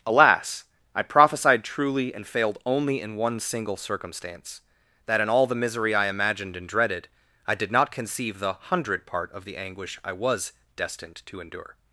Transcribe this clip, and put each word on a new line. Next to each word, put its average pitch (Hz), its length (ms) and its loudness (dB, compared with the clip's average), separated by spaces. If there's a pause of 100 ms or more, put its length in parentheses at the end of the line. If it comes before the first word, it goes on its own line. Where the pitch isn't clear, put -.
Alas! 113 600 6 (300)
I 107 80 0
prophesied 143 640 6
truly, 135 480 -2
and 104 140 -12
failed 110 380 0
only 135 360 0
in 107 160 -8
one 117 220 -2
single 107 380 -4
circumstance, - 840 -10 (460)
that 110 140 2
in 107 80 2
all 127 180 6
the 123 80 -2
misery 113 400 0
I 101 120 2
imagined 98 480 -2
and 90 140 -12
dreaded, 101 400 0 (380)
I 104 80 0
did 98 160 -4
not 127 200 4
conceive 110 480 -6
the 98 140 -2
hundred 113 540 -4
part 90 260 -6
of 95 120 -12
the 95 120 -12
anguish 95 480 -10
I 95 80 -6
was 107 400 -2 (240)
destined 85 480 -8
to - 160 -12
endure. 85 360 -14 (160)